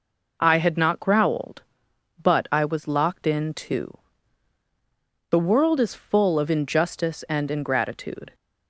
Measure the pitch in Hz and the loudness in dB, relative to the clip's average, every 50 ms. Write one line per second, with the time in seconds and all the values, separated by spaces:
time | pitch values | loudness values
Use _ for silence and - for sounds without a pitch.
0 | _ _ _ _ _ _ _ _ 165 165 160 165 160 175 156 170 165 160 175 - | _ _ _ _ _ _ _ _ 4 4 4 4 2 0 0 2 0 0 0 -2
1 | - 196 202 220 208 156 104 - - - - - _ _ _ _ _ _ _ _ | 0 2 4 4 4 2 0 -2 -6 -10 -14 -20 _ _ _ _ _ _ _ _
2 | _ _ _ - - 185 165 131 - - 147 151 151 151 160 151 - 156 147 143 | _ _ _ 0 2 4 4 4 2 0 0 0 0 0 -2 -6 -4 -2 0 0
3 | 151 170 - _ - 156 151 151 156 156 151 - - - 139 120 - - - _ | 0 0 -2 _ -2 -2 0 0 -2 -4 -6 -10 -6 -6 -4 -4 -4 -8 -14 _
4 | _ _ _ _ _ _ _ _ _ _ _ _ _ _ _ _ _ _ _ _ | _ _ _ _ _ _ _ _ _ _ _ _ _ _ _ _ _ _ _ _
5 | _ _ _ _ _ _ - 170 170 170 208 262 311 330 320 269 240 - - - | _ _ _ _ _ _ 0 0 2 2 2 2 2 2 2 0 0 -2 -4 -14
6 | _ _ - 208 208 190 165 151 147 147 165 151 147 139 - 160 170 - - - | _ _ 0 2 2 2 2 0 0 0 0 -2 -2 0 0 0 0 0 -4 -6
7 | 170 165 160 - - - 156 147 147 139 151 147 143 135 131 123 107 104 - - | -6 -6 -6 -8 -6 -4 -4 -2 -2 -2 -4 -6 -4 -2 -2 -2 -2 -2 -6 -10
8 | - - - - - - _ _ _ _ _ _ _ | -10 -10 -10 -10 -14 -18 _ _ _ _ _ _ _